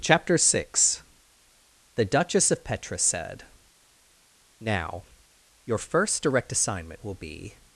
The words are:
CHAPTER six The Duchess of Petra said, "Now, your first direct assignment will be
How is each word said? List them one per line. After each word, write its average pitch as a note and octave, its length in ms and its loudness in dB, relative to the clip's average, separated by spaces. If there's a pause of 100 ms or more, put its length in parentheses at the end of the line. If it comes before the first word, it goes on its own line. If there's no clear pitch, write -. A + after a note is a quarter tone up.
CHAPTER E3 360 4
six - 640 2 (880)
The A2+ 120 0
Duchess D#3 440 2
of - 140 0
Petra - 340 -8
said, - 480 -2 (1120)
"Now, F#2+ 440 -4 (600)
your A2+ 140 -2
first - 460 -2
direct C3 280 0
assignment E2+ 520 -4
will G2+ 100 -8
be F2 440 -14 (180)